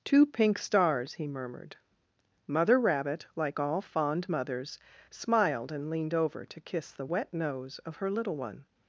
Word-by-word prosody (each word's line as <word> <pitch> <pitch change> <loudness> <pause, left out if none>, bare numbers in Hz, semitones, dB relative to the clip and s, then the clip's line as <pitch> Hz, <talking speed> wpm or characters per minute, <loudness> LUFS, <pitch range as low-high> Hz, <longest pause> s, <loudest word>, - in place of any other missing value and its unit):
"Two 285 +1 +8
pink 220 -7 +3
stars!" 155 -13 +2
he 155 - -6
murmured. 130 -3 -9 0.7
Mother 165 - +5
rabbit, 145 - 0
like 155 -2 -2
all 145 +6 0
fond 160 0 -1
mothers, 130 -3 -4 0.3
smiled 210 - +1
and 150 0 -6
leaned 160 0 -3
over 160 -2 0
to 165 - -15
kiss 165 0 -6
the 135 - -9
wet 180 +6 -3
nose 140 -5 -4
of 165 -1 -10
her 195 0 -2
little 215 -4 -2
one. 130 0 -8
155 Hz, 160 wpm, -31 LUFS, 140-185 Hz, 0.7 s, Two